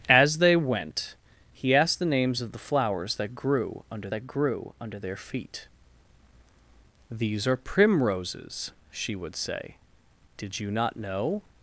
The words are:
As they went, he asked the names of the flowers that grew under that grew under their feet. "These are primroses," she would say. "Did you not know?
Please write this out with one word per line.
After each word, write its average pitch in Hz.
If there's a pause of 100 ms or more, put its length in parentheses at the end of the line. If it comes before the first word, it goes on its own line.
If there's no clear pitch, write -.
As 147
they 175
went, 117 (400)
he 131
asked 156
the 185
names 127
of 117
the -
flowers 110
that 107
grew 127
under 101
that 110
grew 131
under 107
their 98
feet. - (1400)
"These 110
are 127
primroses," 127 (200)
she -
would 85
say. - (640)
"Did 98
you 101
not 113
know? 110 (200)